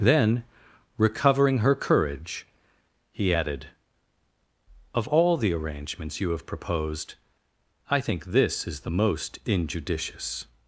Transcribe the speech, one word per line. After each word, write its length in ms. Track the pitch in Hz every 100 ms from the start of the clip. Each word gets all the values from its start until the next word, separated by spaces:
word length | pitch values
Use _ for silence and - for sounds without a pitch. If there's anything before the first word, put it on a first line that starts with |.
Then, 440 | 98 151 110 120 - _ - _ _ -
recovering 640 | 110 - 143 131 139 131
her 160 | 120
courage, 720 | 139 - 139 73 71 80 - - _ _ _ _ _ _
he 240 | - 95
added, 340 | 85 76 71 - _ _ _ _ _ _ _ _ _ _ - -
"Of 140 | 123 113
all 260 | 151 175
the 180 | 165 107
arrangements 680 | 82 78 73 73 - 78 -
you 80 | 90
have 180 | 82 -
proposed, 680 | - - 85 78 78 - - _ _ _ _ _ _ -
I 80 | 143
think 300 | 123 92 90
this 400 | 110 101 - -
is 140 | 73
the 100 | 90
most 500 | 85 107 78 - - -
injudicious.' 1000 | 95 80 87 78 80 - - - - - _